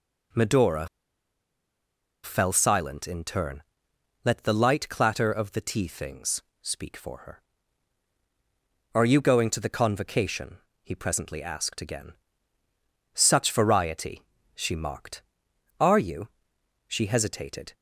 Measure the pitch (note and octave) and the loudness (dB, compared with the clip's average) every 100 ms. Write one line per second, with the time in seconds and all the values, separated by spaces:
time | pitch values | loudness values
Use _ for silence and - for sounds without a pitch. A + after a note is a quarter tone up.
0 | _ _ _ A#2 A2+ C#3 A2 D#2 D#2+ _ | _ _ _ 0 4 6 4 2 -6 _
1 | _ _ _ _ _ _ _ _ _ _ | _ _ _ _ _ _ _ _ _ _
2 | _ _ - - F#2 - B2 G2+ C#2+ C#2+ | _ _ -6 -2 0 2 2 2 -2 -10
3 | - F2 D#2+ G2 D2+ C#2 _ _ _ _ | -8 -8 -6 -4 -4 -8 _ _ _ _
4 | _ _ A#2+ A#2 - G#2+ A#2+ D3 - - | _ _ -2 0 0 2 2 2 -4 0
5 | A2+ G#2+ A2 G#2 G2+ A2 - A#2 F2 - | 0 2 -2 0 -4 -6 -4 -4 -6 -6
6 | C#2+ C2 - - _ _ - - D2+ - | -12 -8 -6 -6 _ _ -10 -8 -10 -12
7 | - B1+ - - _ _ _ _ _ _ | -12 -12 -16 -20 _ _ _ _ _ _
8 | _ _ _ _ _ _ _ _ _ A2+ | _ _ _ _ _ _ _ _ _ 2
9 | A#2 D3 C#3 B2 A2+ - G#2+ - A2+ G2+ | 4 6 6 4 2 -2 -6 0 2 2
10 | G2+ C3+ F#2+ - C#2 F#2 _ _ - F2+ | -2 -2 -2 -4 -10 -16 _ _ -10 -6
11 | F#2 - E2 D#2 D#2 D#2 - - D2 C#2+ | -2 -2 -4 -8 -8 -6 -8 -8 -12 -12
12 | - - _ _ _ _ _ _ _ _ | -14 -20 _ _ _ _ _ _ _ _
13 | _ - - C#3+ - - G#2+ G2+ E2+ D#2+ | _ 2 4 6 2 2 4 4 2 -4
14 | - - _ _ _ - - D#2+ D#2 C2+ | -10 -12 _ _ _ -8 -6 -4 -6 -8
15 | - - _ _ _ _ _ _ D#3+ G#3 | -14 -18 _ _ _ _ _ _ 4 4
16 | F#2+ D2+ G#2+ _ _ _ _ _ _ - | 2 -6 -12 _ _ _ _ _ _ -4
17 | G#2 A#2+ G#2 - C#2 - - _ | 0 2 0 -4 -10 -10 -14 _